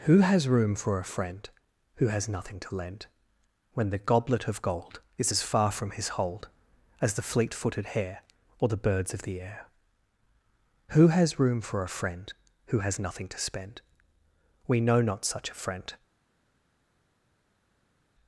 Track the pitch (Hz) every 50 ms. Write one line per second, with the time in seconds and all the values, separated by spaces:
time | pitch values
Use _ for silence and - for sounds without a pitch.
0 | - 151 160 202 190 180 202 185 143 131 127 120 110 104 101 - - 110 101 92
1 | 90 - - - 95 87 90 98 - - _ _ _ _ _ _ _ _ _ -
2 | 143 110 107 104 101 110 101 90 - - 107 92 - - 101 92 87 90 95 110
3 | - _ _ _ _ _ _ _ _ _ _ _ _ _ _ 127 110 98 98 98
4 | - - 120 117 117 - 127 107 - - 107 - - 101 90 85 - - - -
5 | _ _ _ - 123 - 104 - - - - 113 107 101 - - 110 95 - -
6 | 101 - - - 98 87 90 110 - - _ _ _ _ _ _ _ _ _ _
7 | - 110 - - - - - 120 113 110 - - - 117 - - 98 - - 113
8 | 98 90 95 - _ _ _ _ _ _ _ _ 147 113 110 98 - 110 98 92
9 | 92 - - 98 - 107 95 90 90 - 69 - - _ _ _ _ _ _ _
10 | _ _ _ _ _ _ _ _ _ _ _ _ _ _ _ _ _ - - 151
11 | 165 170 160 180 175 160 - - 135 123 120 117 101 - - 101 92 87 - -
12 | - 95 87 87 98 - - _ _ _ _ _ _ - - 110 98 101 98 -
13 | 98 87 - - 95 92 - - - - - 101 92 101 120 - _ _ _ _
14 | _ _ _ _ _ _ _ _ _ _ _ _ _ - 131 117 117 117 117 120
15 | 120 107 95 - - - - 107 - - - - - 95 92 92 - - - _
16 | _ _ _ _ _ _ _ _ _ _ _ _ _ _ _ _ _ _ _ _
17 | _ _ _ _ _ _ _ _ _ _ _ _ _ _ _ _ _ _ _ _
18 | _ _ _ _ _